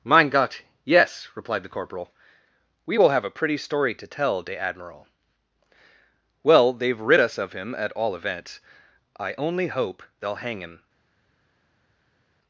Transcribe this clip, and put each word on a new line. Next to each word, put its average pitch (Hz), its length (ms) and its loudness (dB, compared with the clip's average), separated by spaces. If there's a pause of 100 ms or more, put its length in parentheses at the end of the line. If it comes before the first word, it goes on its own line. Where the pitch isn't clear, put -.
"Mein 151 260 4
Gott! 135 340 0 (200)
yes," - 520 2
replied 107 260 -6
the 92 80 -16
corporal; 90 420 -8 (760)
"we 202 100 -2
will 185 140 6
have 123 160 0
a - 120 -10
pretty 151 200 0
story 139 380 -2
to 98 120 -18
tell 117 340 -2
de 92 140 -10
admiral." 87 520 -10 (1300)
"Well, 131 300 8
they've 120 280 -2
rid 135 200 4
us 123 220 2
of 95 140 -6
him 98 200 -10
at 104 200 -6
all 107 220 -4
events; 87 440 -8 (600)
I 98 200 -6
only 175 280 -4
hope 110 360 -4 (160)
they'll 101 160 -6
hang 117 260 -8
him." 85 220 -16 (1700)